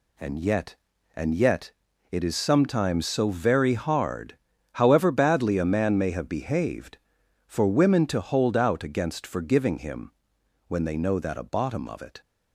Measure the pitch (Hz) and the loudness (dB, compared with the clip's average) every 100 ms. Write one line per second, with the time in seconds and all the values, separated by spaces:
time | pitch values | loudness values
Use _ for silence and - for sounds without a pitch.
0 | _ _ 73 73 92 104 - - _ _ | _ _ -8 -4 0 -2 -4 -20 _ _
1 | _ - 80 82 123 87 - _ _ _ | _ -6 -2 2 2 2 -6 _ _ _
2 | _ 90 87 - - 147 135 123 95 85 | _ -4 -2 -4 2 2 2 0 0 0
3 | 80 - 107 90 101 135 131 117 - 151 | -2 -2 -2 0 2 2 2 -2 -2 -2
4 | 82 60 57 - _ _ _ - 120 151 | -2 -6 -12 -20 _ _ _ 2 6 6
5 | 180 131 143 160 113 98 90 104 107 98 | 4 2 2 2 2 2 2 2 2 0
6 | 95 87 73 80 - 156 147 58 - - | 0 -4 -6 -8 -4 -2 -2 -6 -14 -20
7 | _ _ _ _ _ - 101 107 190 185 | _ _ _ _ _ 0 2 4 4 4
8 | 151 123 - 135 127 113 120 82 78 78 | 2 -2 0 2 2 2 0 -2 -4 -4
9 | 85 - - 92 82 135 131 69 76 62 | -4 -6 -8 -8 0 2 2 -4 -8 -10
10 | 55 _ _ _ _ _ _ 87 80 78 | -14 _ _ _ _ _ _ -2 -2 -2
11 | 90 95 82 73 62 98 131 107 60 53 | 0 0 -2 -8 -6 -4 -2 -6 -10 -12
12 | 62 - _ _ _ | -16 -18 _ _ _